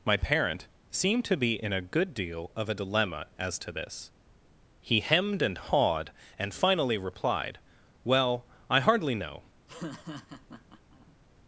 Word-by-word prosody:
My - - +4
parent - - 0 0.2
seemed 225 +6 +2
to 190 - +2
be 115 -5 +1
in 105 -2 -3
a 95 - 0
good 160 - -1
deal 85 -5 -6
of 110 -1 -4
a 110 - 0
dilemma 105 -1 -1
as - - -3
to - - -9
this. - - -8 0.7
He 110 -2 +3
hemmed 185 - +3
and 90 -4 0
hawed - - +1 0.2
and 100 +1 -4
finally 155 - +3
replied: 95 -1 -3 0.4
"Well, 125 -1 +3 0.2
I 130 - +6
hardly 205 - +3
know." 95 -9 -7
115 Hz, 135 wpm, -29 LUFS, 100-160 Hz, 0.7 s, I